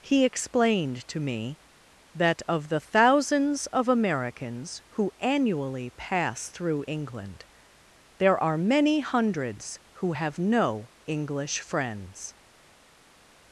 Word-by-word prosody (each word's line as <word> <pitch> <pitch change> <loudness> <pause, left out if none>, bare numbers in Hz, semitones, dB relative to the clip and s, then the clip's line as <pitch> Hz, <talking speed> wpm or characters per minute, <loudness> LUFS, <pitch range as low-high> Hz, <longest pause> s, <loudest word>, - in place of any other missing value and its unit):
He 275 -2 +4
explained 210 - +1
to 160 - -6
me 130 0 -5 0.5
that 165 0 +2
of 155 -3 -2
the 155 -2 -1
thousands 280 - +4
of 255 -1 0
Americans 135 - -1
who 205 -4 -2
annually 155 - -1
pass 175 +1 -3
through 160 -5 -3
England 120 - -9 0.7
there 190 0 +5
are 160 -1 +1
many 295 - +4
hundreds 155 - -2 0.2
who 180 -3 -3
have 155 0 -4
no 175 - +1 0.2
English 150 -2 -3
friends. 105 - -6
160 Hz, 105 wpm, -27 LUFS, -, 0.7 s, there